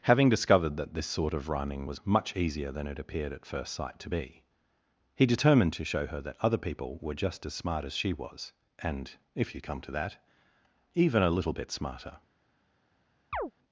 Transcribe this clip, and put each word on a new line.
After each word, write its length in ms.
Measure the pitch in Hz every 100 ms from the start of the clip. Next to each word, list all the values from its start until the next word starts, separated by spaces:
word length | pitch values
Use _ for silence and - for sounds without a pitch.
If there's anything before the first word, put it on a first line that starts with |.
Having 240 | - 123 135
discovered 480 | 110 - 95 80 73
that 180 | 71
this 100 | 80
sort 260 | - - 76
of 160 | 78 69
rhyming 400 | 71 71 69
was 140 | 69 69
much 300 | 98 104 - 95
easier 340 | 82 73 69
than 160 | 71 73
it 120 | 71
appeared 340 | - 82 73
at 120 | 69
first 280 | - 69 65
sight 260 | - 69 -
to 100 | -
be, 360 | 85 65 - _ _ _ _ _ _ _
he 100 | -
determined 480 | 131 120 151 139 85
to 120 | 78
show 200 | 80 78
her 160 | 73 76
that 160 | 69 -
other 180 | 113 110
people 400 | 90 73 64 76
were 140 | 78
just 320 | 76 95 - 78
as 80 |
smart 280 | - 87 78
as 120 | 71
she 180 | - 98
was, 400 | 76 65 71 - _ _ _
and 380 | 85 69 67 - _ -
(if 180 | 117
you 80 | 71
come 180 | - 71
to 100 | 69
that) 260 | 71 82 - _ _ _ _ _ _ _ 170
even 260 | 170 117
a 80 | 90
little 240 | 87 87
bit 160 | 73 -
smarter. 480 | - 71 64 - - _ _ _ _ _ _ _ _ _ _ _ 807 349 _ _